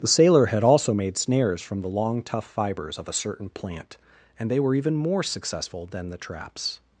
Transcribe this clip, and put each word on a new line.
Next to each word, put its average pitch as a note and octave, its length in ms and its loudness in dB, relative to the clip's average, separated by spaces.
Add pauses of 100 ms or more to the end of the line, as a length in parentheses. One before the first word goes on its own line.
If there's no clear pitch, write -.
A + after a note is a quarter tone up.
The - 60 -4
sailor D#3+ 400 8
had G#2+ 160 2
also B2 320 6
made G2 200 -2
snares B2 460 0
from G2 220 -6
the F#2 40 -6
long A2 360 -2
tough A2 220 -6
fibers G2 520 -6
of E2+ 100 -12
a F2 60 -10
certain G2+ 360 -6
plant, - 480 -12 (420)
and A2+ 100 -4
they C3 100 2
were C3+ 140 2
even C#3+ 220 0
more E3 260 0
successful - 640 -8
than F2+ 240 -8
the F2 80 -10
traps. - 640 -12 (200)